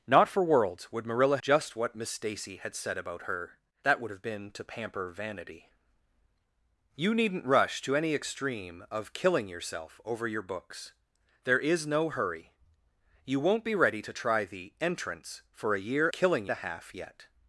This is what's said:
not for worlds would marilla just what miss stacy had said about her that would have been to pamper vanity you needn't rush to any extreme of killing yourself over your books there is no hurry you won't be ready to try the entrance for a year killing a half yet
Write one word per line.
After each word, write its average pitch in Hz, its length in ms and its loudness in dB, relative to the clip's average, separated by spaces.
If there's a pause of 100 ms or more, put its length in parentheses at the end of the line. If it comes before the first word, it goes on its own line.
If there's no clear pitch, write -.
not 156 200 8
for 196 160 2
worlds 117 480 4
would 113 140 -6
marilla 131 360 4
just 147 340 2
what 117 200 -2
miss 110 140 -6
stacy 104 460 -8
had 104 180 -10
said 95 220 -6
about 90 280 -8
her 87 340 -6 (260)
that 139 160 4
would 113 100 -8
have 98 120 -14
been 101 300 -8
to - 120 -12
pamper 98 460 -8
vanity 90 600 -10 (1300)
you 190 180 0
needn't 214 300 0
rush 120 380 4
to 131 120 -2
any 156 200 2
extreme 104 760 -6
of 107 220 -8
killing 160 360 2
yourself 87 580 -10
over 113 220 -2
your 110 140 -2
books - 520 -10 (500)
there 127 160 6
is 156 260 0
no 151 220 2
hurry 90 460 -4 (720)
you 135 120 0
won't 202 280 2
be 220 100 0
ready 107 240 4
to 110 140 -10
try 110 320 2
the 92 340 -14
entrance 147 640 -4 (100)
for 107 220 0
a 98 100 -2
year 139 260 2
killing 160 400 2
a 117 140 -2
half 85 320 -8
yet - 320 -12 (220)